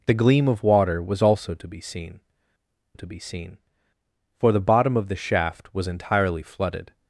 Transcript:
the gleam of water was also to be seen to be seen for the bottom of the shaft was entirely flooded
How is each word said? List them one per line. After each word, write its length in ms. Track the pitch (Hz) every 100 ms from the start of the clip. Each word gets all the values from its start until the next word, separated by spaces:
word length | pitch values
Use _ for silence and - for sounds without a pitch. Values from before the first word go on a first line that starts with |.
| -
the 80 |
gleam 320 | 113 117 139 139
of 160 | 110
water 380 | 107 104 92 85
was 200 | 90 98
also 320 | 107 107 -
to 140 | 85 82
be 120 | 87
seen 420 | - 90 85 90 _ _ _ _ _ _ _
to 140 | - 87
be 120 | 90
seen 420 | - 90 85 95 _ _ _ _ _ _ _ _
for 140 | 120
the 80 | 104
bottom 360 | 95 113 127 120
of 120 | 98
the 80 | 95
shaft 580 | - 95 82 - -
was 120 | 98 90
entirely 560 | 87 - 104 95 82
flooded 500 | - - 92 87 90 _